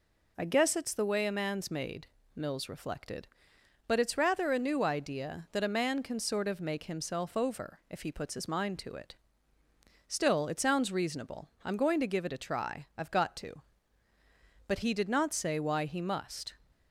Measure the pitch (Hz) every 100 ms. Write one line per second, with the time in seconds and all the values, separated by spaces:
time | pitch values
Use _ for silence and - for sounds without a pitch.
0 | _ _ _ - 170 262 320 339 - -
1 | 208 208 208 202 196 196 - 156 - -
2 | - _ _ - 151 135 - 156 - 90
3 | - 73 - _ - _ _ _ - 226
4 | 240 - 330 381 330 254 254 294 180 147
5 | 143 135 143 160 165 202 202 214 254 269
6 | 254 233 - 214 202 185 165 156 - 160
7 | - 170 175 226 262 220 - - _ -
8 | 160 - 147 - - 165 202 185 - -
9 | - - _ _ _ _ _ _ - _
10 | _ - 311 165 151 170 269 277 214 185
11 | 170 147 113 - - _ - 208 285 339
12 | 240 190 170 135 - 131 62 - 143 -
13 | 160 190 170 - - - _ _ _ _
14 | _ _ _ _ - - - 196 226 202
15 | 196 254 311 - 175 156 151 151 151 175
16 | 180 190 - - - - _ _ _